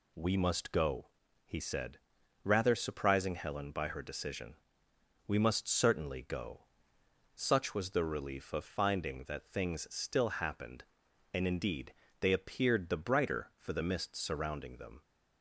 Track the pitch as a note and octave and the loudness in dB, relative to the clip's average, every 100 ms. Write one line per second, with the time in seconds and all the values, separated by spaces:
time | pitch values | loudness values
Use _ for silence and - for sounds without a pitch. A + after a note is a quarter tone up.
0 | _ E2 E2+ F#2+ F2+ E2+ - F2 D#2 C2 | _ -4 0 4 2 0 0 2 2 0
1 | - _ _ _ _ E2 - C#2+ B1+ - | -8 _ _ _ _ -6 -4 -4 -6 -12
2 | _ _ _ _ G2 G#2+ A#2+ A#2 - - | _ _ _ _ 4 6 6 2 -2 2
3 | G#2 G2 F#2+ F2 D#2+ C#2+ C#2+ D2+ D2+ D2+ | 4 4 2 -4 -4 -6 -6 -4 -4 -4
4 | C#2 - E2 C#2+ A1 D2+ _ _ _ _ | -8 -6 -6 -6 -12 -16 _ _ _ _
5 | _ _ - G#2 A2 - - - A#2 G#2+ | _ _ 0 4 4 2 -2 4 4 2
6 | D2 C2 - C2 A#1 - _ _ _ _ | -4 -8 -6 -6 -6 -12 _ _ _ _
7 | _ _ _ - - C3+ - G#2 F#2 F2+ | _ _ _ -10 2 2 2 -4 0 0
8 | D#2+ D2+ C#2 C2+ - D2+ - - G2+ G2 | 0 -2 -4 -8 -6 -6 -4 0 2 2
9 | D2 C2 C2 D2 _ G#2 F2+ D#2+ - - | -2 -8 -8 -8 _ -4 -2 -4 -8 -8
10 | - C3+ A#2 - D#2+ D2+ A#1 B1+ - _ | -2 0 0 0 -4 -4 -12 -12 -18 _
11 | _ _ _ F2+ F#2 F2+ G#2 D2 B1+ - | _ _ _ 0 0 2 0 -2 -8 -18
12 | _ _ F#2+ F#2 - - B2+ A2 E2+ E2+ | _ _ 2 2 0 0 2 2 2 -4
13 | E2+ C3+ C3+ A#1 - _ - D#2+ E2+ F2+ | 2 2 2 -2 -6 _ -6 -2 0 -2
14 | - - - D2+ D#2 D2 C2+ A#1+ A#1+ G#1+ | -4 -8 -4 -2 -2 -4 -8 -12 -14 -16
15 | _ _ _ _ | _ _ _ _